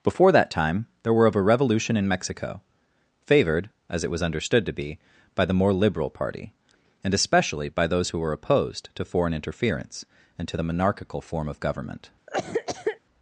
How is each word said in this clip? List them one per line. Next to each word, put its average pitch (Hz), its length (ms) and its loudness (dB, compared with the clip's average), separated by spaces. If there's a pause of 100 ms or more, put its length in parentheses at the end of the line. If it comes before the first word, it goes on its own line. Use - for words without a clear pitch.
Before 180 280 6
that 123 180 4
time 85 380 -2 (160)
there 113 100 0
were 113 140 6
of 98 80 2
a 104 80 4
revolution 113 520 2
in 101 120 0
Mexico, - 540 -6 (680)
favored, 95 420 4 (180)
as 85 160 -4
it 71 60 -4
was 82 140 -2
understood 85 420 0
to 73 80 -6
be, 73 240 -8 (380)
by 95 100 2
the 87 80 0
more 95 200 4
liberal 90 360 0
party, 50 440 -10 (500)
and 95 100 0
especially 82 560 0
by 85 160 0
those 90 240 0
who 87 100 -6
were 80 140 -2
opposed 85 600 -2
to 92 100 -8
foreign 85 280 0
interference 78 720 -6 (340)
and 85 80 -6
to - 100 -6
the 82 80 -4
monarchical 85 580 -2
form 78 280 -6
of 73 100 -10
government. 69 520 -8 (1120)